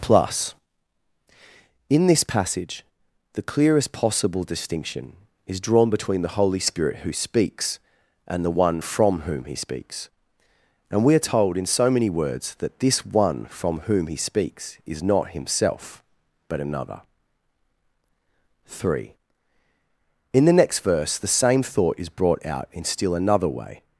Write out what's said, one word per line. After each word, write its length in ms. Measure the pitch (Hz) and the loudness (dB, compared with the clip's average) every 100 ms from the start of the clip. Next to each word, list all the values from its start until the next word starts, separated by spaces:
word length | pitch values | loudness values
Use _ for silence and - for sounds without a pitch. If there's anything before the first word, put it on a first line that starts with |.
"Plus 540 | - 104 69 - - - _ _ _ _ _ _ _ _ - - _ _ _ | 6 6 6 -4 -8 -12 _ _ _ _ _ _ _ _ -20 -20 _ _ _
In 180 | 143 185 | 4 6
this 160 | 165 | 4
passage 600 | - 110 92 - 85 - _ _ _ _ _ | 2 -2 -2 -6 -8 -14 _ _ _ _ _
the 100 | - | -10
clearest 480 | - - 151 151 - | -6 0 2 2 0
possible 520 | - 113 - 98 90 | -2 -2 0 -2 -2
distinction 720 | 87 82 - 82 71 - 65 - _ _ | -4 -6 -6 -6 -6 -10 -12 -20 _ _
is 160 | - 95 | -10 -8
drawn 280 | 107 117 117 | 4 4 6
between 320 | 104 - 95 | 2 0 -2
the 140 | 85 | -2
Holy 240 | - 98 95 | 2 2 2
Spirit 380 | - - 76 - | -2 -2 -2 -2
who 160 | 87 | -6
speaks 680 | - - 117 92 - - - _ _ _ _ - | -6 -2 0 0 -2 -8 -8 _ _ _ _ -8
and 160 | 87 | -4
the 80 | 87 | -2
One 300 | 85 90 82 | 2 2 0
from 440 | - - 107 87 | -6 2 2 2
whom 220 | 78 71 | -4 -6
He 120 | 64 69 | -6 -10
speaks, 520 | - 65 - - - _ _ _ _ _ _ _ _ | -8 -10 -10 -16 -16 _ _ _ _ _ _ _ _
and 140 | 104 | 2
we 120 | 123 156 | 4 4
are 140 | - | 2
told 280 | 113 98 90 | 2 2 0
in 80 | 92 | -2
so 240 | - 123 | 0 2
many 180 | 127 110 | 2 2
words 460 | 82 71 64 - - | 0 -2 -4 -10 -8
that 220 | - _ | -8 _
this 260 | 131 127 | 0 0
One 420 | 101 107 98 65 55 | 0 2 2 0 -10
from 340 | - 90 80 | -6 -4 -4
whom 300 | 90 101 82 | 0 0 0
He 100 | 78 | -6
speaks 600 | - 107 80 - - - - | -4 -2 -4 -8 -18 -16 -12
is 160 | 78 | -4
not 300 | 92 98 - | 0 0 0
Himself, 720 | 80 65 - 101 - - - _ _ _ _ _ | -10 -6 0 0 -2 -14 -20 _ _ _ _ _
but 100 | 76 | -6
another. 420 | 71 71 62 50 _ _ _ _ _ _ _ _ _ _ _ _ _ _ _ _ _ | -4 -6 -8 -14 _ _ _ _ _ _ _ _ _ _ _ _ _ _ _ _ _
Three. 480 | - 92 69 - _ _ _ _ _ _ _ _ _ _ _ _ | -6 -2 -2 -6 _ _ _ _ _ _ _ _ _ _ _ _
In 100 | 131 | 4
the 80 | 156 | 6
next 280 | 175 - - | 6 4 2
verse 380 | 101 82 73 - | 0 0 0 -4
the 180 | 101 - | -2 2
same 260 | 127 131 | 4 2
thought 360 | 127 - 85 - | 2 0 0 0
is 120 | 85 | -10
brought 360 | - 92 82 - | 0 0 0 -2
out 220 | 67 - | -8 -8
in 100 | 87 | -10
still 320 | 87 - 95 87 | -8 -4 -2 0
another 320 | 98 104 85 | 2 2 0
way. 340 | 62 50 - _ | -4 -12 -18 _